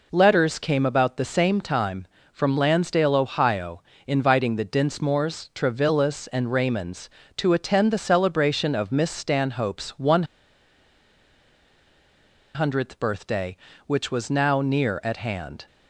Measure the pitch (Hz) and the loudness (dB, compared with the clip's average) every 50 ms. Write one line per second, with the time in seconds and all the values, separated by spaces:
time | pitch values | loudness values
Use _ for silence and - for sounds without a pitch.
0 | _ _ - 175 185 208 208 180 160 156 - - - - 147 135 135 131 123 135 | _ _ 4 6 6 6 6 6 2 2 -2 -6 -2 0 0 2 2 2 2 2
1 | 127 123 _ - 131 - - 180 170 185 202 202 - - 151 123 107 98 95 95 | 2 2 _ -4 -6 -2 0 0 2 2 0 -2 -2 -2 -2 0 0 -2 -4 -8
2 | 90 _ _ _ _ _ _ - 147 139 135 139 139 147 160 170 175 - - 165 | -12 _ _ _ _ _ _ -2 0 0 2 2 2 2 2 2 0 0 0 2
3 | 156 143 139 135 135 123 - - 139 120 107 95 87 87 85 - _ _ _ _ | 2 4 4 2 2 0 0 0 2 2 2 -2 -6 -8 -12 -14 _ _ _ _
4 | _ - 139 139 123 135 131 131 127 120 113 107 110 98 - 139 143 147 - - | _ -2 -2 2 4 4 4 4 4 0 0 -2 -4 0 0 0 0 0 -2 -2
5 | 151 143 143 143 147 165 156 - - - _ - 151 131 113 123 143 151 160 147 | -2 0 0 0 -2 -2 -6 -10 -16 -16 _ -2 -2 -2 0 0 0 2 2 2
6 | 139 147 143 - - - - 127 127 117 123 127 127 131 120 104 87 87 90 - | 2 0 -2 -6 -12 -6 -4 -4 -2 0 0 0 0 0 -2 -2 -4 -6 -10 -12
7 | - - _ - - - _ - - 185 170 170 - - 208 196 208 220 220 202 | -14 -20 _ -20 -20 -14 _ -2 2 2 2 2 0 0 2 2 2 2 0 -2
8 | - - 180 180 190 185 165 160 147 147 143 - - 156 139 107 104 98 127 143 | 0 2 2 2 2 2 2 2 0 0 0 0 -2 -2 -2 -2 -2 0 0 0
9 | 160 170 - - - - 147 135 135 135 123 - 117 101 98 - - - - - | 0 0 -2 -8 -4 -2 0 0 0 -2 -2 -4 -4 -4 -4 -8 -14 -16 -12 -2
10 | 135 143 160 175 170 - _ _ _ _ _ _ _ _ _ _ _ _ _ _ | 2 2 4 2 2 -2 _ _ _ _ _ _ _ _ _ _ _ _ _ _
11 | _ _ _ _ _ _ _ _ _ _ _ _ _ _ _ _ _ _ _ _ | _ _ _ _ _ _ _ _ _ _ _ _ _ _ _ _ _ _ _ _
12 | _ _ _ _ _ _ _ _ _ _ - 143 160 147 131 135 127 - - _ | _ _ _ _ _ _ _ _ _ _ -4 -2 -2 0 0 -2 -4 -4 -6 _
13 | - 113 104 - - - 117 98 92 90 95 _ - - - - _ - 143 135 | -4 -4 -4 -6 -6 -4 -4 -4 -4 -6 -10 _ -20 -20 -20 -20 _ -4 -4 -2
14 | - - 131 123 113 - 143 143 139 143 139 139 139 135 135 143 139 113 98 - | -2 -2 -4 -6 -4 -2 0 0 2 2 2 0 0 0 0 0 0 0 -2 -2
15 | - 113 113 - 117 113 101 90 78 71 71 71 - _ _ _ _ | -4 -6 -6 -4 -6 -6 -6 -6 -8 -12 -14 -18 -20 _ _ _ _